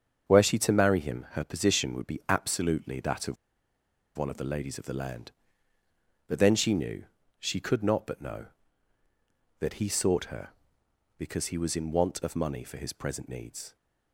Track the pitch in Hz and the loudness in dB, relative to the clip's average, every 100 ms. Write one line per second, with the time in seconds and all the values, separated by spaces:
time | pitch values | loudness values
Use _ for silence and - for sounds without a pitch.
0 | _ _ _ 98 104 110 - 104 98 95 | _ _ _ 8 8 2 4 6 6 4
1 | 73 60 64 - 73 80 101 - 67 64 | 0 -8 -8 -8 -8 2 2 2 -2 -6
2 | 60 80 - 95 - - 85 80 - 65 | -6 -8 0 0 0 -2 0 0 -2 -6
3 | 73 - - 67 _ _ _ _ _ _ | -4 -4 -6 -8 _ _ _ _ _ _
4 | _ - 69 67 67 73 67 - - 65 | _ -6 -6 -4 -4 -4 -6 -10 -8 -6
5 | 65 60 58 _ _ _ _ _ _ _ | -6 -10 -14 _ _ _ _ _ _ _
6 | _ _ _ 73 101 107 - 98 58 50 | _ _ _ 4 6 6 2 0 -2 -8
7 | - _ _ _ - 92 - 123 104 107 | -14 _ _ _ -6 -6 -2 0 2 0
8 | - - 67 53 57 _ _ _ _ _ | -2 -8 -8 -10 -14 _ _ _ _ _
9 | _ _ _ _ _ _ 76 - 104 - | _ _ _ _ _ _ -6 -2 -4 0
10 | 98 90 - 55 50 _ _ _ _ _ | 2 2 -2 -12 -12 _ _ _ _ _
11 | _ _ 85 90 - 85 82 85 80 85 | _ _ -6 -6 -4 -4 -2 -2 0 2
12 | 90 - 82 82 78 65 62 67 69 - | 2 0 -4 -2 -4 -4 -10 -10 -10 -6
13 | 71 67 64 64 58 - - _ _ _ | -6 -6 -10 -10 -10 -14 -16 _ _ _
14 | _ | _